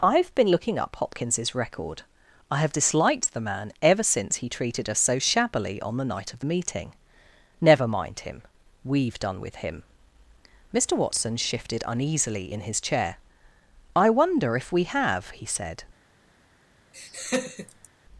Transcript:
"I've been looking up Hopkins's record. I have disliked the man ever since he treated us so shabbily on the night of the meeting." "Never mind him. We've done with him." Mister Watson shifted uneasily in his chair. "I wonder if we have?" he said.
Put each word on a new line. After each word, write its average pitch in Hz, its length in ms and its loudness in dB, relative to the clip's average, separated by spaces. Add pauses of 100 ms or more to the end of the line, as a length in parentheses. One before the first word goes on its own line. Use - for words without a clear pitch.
"I've 294 300 4
been 240 140 6
looking 175 320 2
up - 180 -4
Hopkins's - 560 -2
record. 82 480 -6 (480)
I 139 80 0
have 151 160 0
disliked 180 640 2
the 123 60 -4
man 104 420 -6
ever 196 200 6
since - 340 0
he 123 120 -6
treated 120 400 -4
us 107 100 -2
so 127 200 2
shabbily 117 640 0
on 113 160 -4
the 135 80 -2
night 98 260 -4
of 120 80 -16
the 139 60 -4
meeting." 165 480 -4 (680)
"Never 143 280 8
mind 98 320 -4
him. - 240 -12 (400)
We've 131 340 0
done 95 220 -4
with - 160 -10
him." 82 260 -8 (920)
Mister 254 220 0
Watson 120 420 -2
shifted - 480 -4
uneasily 117 720 -2
in 104 80 -6
his 104 180 -6
chair. 104 380 -2 (800)
"I 202 160 6
wonder 240 440 4
if - 160 -2
we 175 140 2
have?" 156 460 -2
he - 160 -14
said. - 380 -8 (2250)